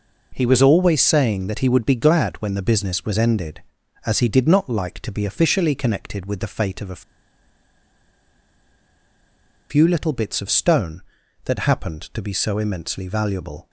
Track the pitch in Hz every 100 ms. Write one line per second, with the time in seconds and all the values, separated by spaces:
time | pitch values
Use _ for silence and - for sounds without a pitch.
0 | _ _ _ - 120 123 135 165 180 151
1 | - 151 123 98 95 107 131 123 113 123
2 | 151 165 104 - 104 98 95 110 101 -
3 | - 101 117 110 80 - - _ _ _
4 | - 107 120 123 127 190 - 110 90 -
5 | - 95 101 - 165 - 165 139 123 104
6 | - 101 95 98 107 - 101 - 98 90
7 | - _ _ _ _ _ _ _ _ _
8 | _ _ _ _ _ _ _ _ _ _
9 | _ _ _ _ _ _ _ 143 165 175
10 | 160 127 107 - 101 - - 156 85 82
11 | - _ _ _ - 123 - 143 90 78
12 | - - 101 95 - 104 107 90 82 -
13 | 95 107 107 98 80 76 -